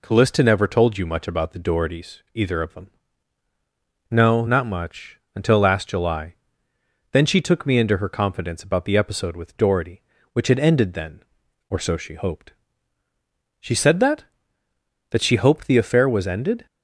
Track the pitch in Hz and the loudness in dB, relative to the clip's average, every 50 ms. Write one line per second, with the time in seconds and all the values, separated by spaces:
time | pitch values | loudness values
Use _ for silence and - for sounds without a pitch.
0 | - - 113 113 131 - - - 135 113 107 95 104 95 - 113 117 120 104 98 | -4 2 4 4 4 4 4 2 4 4 4 4 2 0 4 2 2 2 2 -2
1 | 92 82 85 82 - - 85 82 80 80 - 92 85 90 82 82 82 80 85 82 | -6 -4 -4 -6 -6 -4 -4 -4 -4 -4 -6 -6 -4 -2 0 0 -2 -4 -6 -12
2 | 85 - - _ _ _ _ 113 104 90 90 80 82 80 _ 90 92 _ _ _ | -14 -18 -20 _ _ _ _ -6 -4 -2 -2 -4 -4 -6 _ -18 -20 _ _ _
3 | _ _ _ _ _ _ _ _ _ _ _ _ _ _ _ _ _ _ _ _ | _ _ _ _ _ _ _ _ _ _ _ _ _ _ _ _ _ _ _ _
4 | _ _ 117 117 113 113 113 117 117 113 123 139 127 113 95 87 85 85 - - | _ _ 2 4 4 4 4 2 0 0 0 0 0 -2 -6 -6 -6 -8 -10 -16
5 | - - - _ _ _ _ 104 98 - 110 104 101 95 95 95 - - - 90 | -20 -20 -20 _ _ _ _ -8 0 2 4 4 4 4 2 0 -2 -6 -6 -4
6 | 87 85 80 78 78 85 _ _ _ _ _ _ _ _ _ _ _ _ _ _ | -2 -2 -4 -4 -8 -12 _ _ _ _ _ _ _ _ _ _ _ _ _ _
7 | _ _ - 131 151 - - 190 - - 175 - - 143 131 120 113 104 107 87 | _ _ 2 2 2 4 0 -2 0 0 -2 -2 0 0 2 2 2 2 0 -2
8 | 101 95 - - 104 98 92 - 85 87 85 - - 95 98 90 - - 98 104 | -2 -6 -4 -2 -2 -2 -2 -6 -8 -10 -10 -12 -6 -4 -4 -4 -2 0 0 0
9 | 107 - 101 - - 87 85 87 82 _ _ - 113 98 98 90 80 90 87 _ | 0 -2 -6 -8 -8 -8 -8 -10 -14 _ _ 0 2 2 2 0 -2 -8 -16 _
10 | _ _ _ _ _ _ _ 127 - - 127 127 147 160 165 131 110 92 90 85 | _ _ _ _ _ _ _ -4 0 0 0 2 4 2 2 2 0 -2 -4 -10
11 | 80 78 76 - _ _ _ _ _ _ _ _ _ _ 98 92 - - 85 80 | -10 -12 -14 -20 _ _ _ _ _ _ _ _ _ _ -8 -6 -4 -4 -6 -6
12 | - - 78 - - 92 78 _ _ - _ _ _ _ _ _ _ _ _ _ | -8 -14 -12 -8 -6 -6 -6 _ _ -20 _ _ _ _ _ _ _ _ _ _
13 | _ _ _ _ _ _ _ _ _ _ _ _ - - 120 - - 143 165 180 | _ _ _ _ _ _ _ _ _ _ _ _ -8 -6 -6 2 2 2 4 4
14 | 247 277 302 - _ _ _ _ _ _ _ _ _ _ _ _ _ _ _ _ | 2 0 0 -4 _ _ _ _ _ _ _ _ _ _ _ _ _ _ _ _
15 | _ _ - 113 - - 123 107 - 135 156 - - - 135 120 107 - - 123 | _ _ -4 -4 0 0 0 2 2 2 2 2 -2 0 2 2 2 2 0 2
16 | 131 139 117 101 90 95 90 101 131 185 233 226 - _ _ _ | 2 2 -2 -2 -4 -4 -6 -4 -4 -4 -4 -6 -8 _ _ _